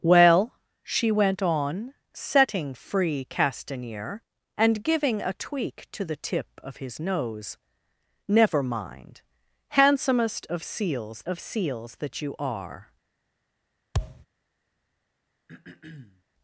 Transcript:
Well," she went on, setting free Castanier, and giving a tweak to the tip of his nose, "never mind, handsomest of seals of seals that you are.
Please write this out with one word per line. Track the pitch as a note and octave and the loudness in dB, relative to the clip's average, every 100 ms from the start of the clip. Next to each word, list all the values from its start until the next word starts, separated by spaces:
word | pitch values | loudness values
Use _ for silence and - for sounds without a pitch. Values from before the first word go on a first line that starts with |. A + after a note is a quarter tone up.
Well," | E3 F3 F3 E3+ A3+ _ _ _ | 6 8 10 8 4 _ _ _
she | - - A3+ | -6 -2 0
went | G#3 G3 F#3+ | 4 2 2
on, | F#3 D#3 C#3+ F3 B3 _ _ | 0 0 0 -4 -8 _ _
setting | - - C#4 C4 F#3+ C#3+ | -16 0 2 4 0 -6
free | B2+ - G3 F3 D3 C3 | -8 -4 0 0 -2 -6
Castanier, | - C#3+ - - C3 A#2+ G#2 A2 G#3 _ _ _ - | 0 0 0 -10 -8 -6 -6 -8 -8 _ _ _ 2
and | A3+ G#3+ | 2 2
giving | B3+ D#4+ C#4 G#3+ | 0 0 0 -2
a | - | -4
tweak | - - C#4+ F3 - - | -6 -8 -6 -6 -8 -18
to | - | -8
the | E3+ | -6
tip | D#3 - E3 - - | -6 -4 -4 -6 -12
of | C3+ - | -14 -10
his | C3 - | -12 -6
nose, | F3 F3+ A#2+ G#2+ G#2 - _ _ _ _ _ _ - | -2 -2 -2 -6 -10 -16 _ _ _ _ _ _ 2
"never | G#3 A3 D3 | 4 6 4
mind, | B2+ A#2 F2+ C2 - - _ _ _ _ _ | 0 -2 -6 -12 -18 -20 _ _ _ _ _
handsomest | - C#4 C#4+ - B3 A3+ - - | 4 6 4 2 0 0 -4 -6
of | E3+ | -6
seals | - - G3 C3 A2 A2 | -6 -4 -2 -2 -4 -10
of | - G#2 | -8 -8
seals | - A3+ E3+ A#2+ A#2 - | -6 -4 -2 -4 -8 -8
that | C#3+ - | -8 -6
you | D3 - | -8 -4
are. | C#3 G#2+ F2 D#2 G#2+ _ _ _ _ _ _ _ _ _ _ - - - _ _ _ _ _ _ _ _ _ _ _ _ _ E3 F3 - D#3+ D3+ A2 F#2 _ _ | -4 -2 -6 -10 -16 _ _ _ _ _ _ _ _ _ _ -4 -4 -14 _ _ _ _ _ _ _ _ _ _ _ _ _ -20 -20 -20 -20 -20 -20 _ _ _